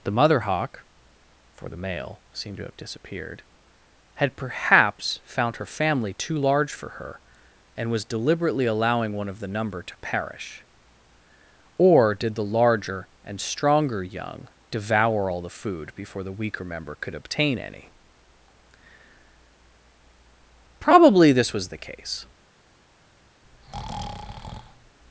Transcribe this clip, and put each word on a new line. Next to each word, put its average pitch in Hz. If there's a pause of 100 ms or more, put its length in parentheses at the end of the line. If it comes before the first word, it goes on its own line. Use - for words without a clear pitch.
The 101
mother 131
hawk 98 (720)
(for -
the 82
male 87 (120)
seemed 101
to 92
have 90
disappeared) - (720)
had 135
perhaps -
found 117
her 101
family 135
too -
large 143
for -
her, - (580)
and 117
was 110
deliberately 135
allowing 113
one 101
of 98
the 101
number 98
to -
perish; - (1120)
or 139
did 110
the 110
larger 104 (140)
and 101
stronger 143
young - (240)
devour 107
all 90
the 87
food 82
before 98
the 95
weaker 104
member 82
could -
obtain 135
any? 50 (3000)
Probably 233
this 123
was 92
the -
case. - (2750)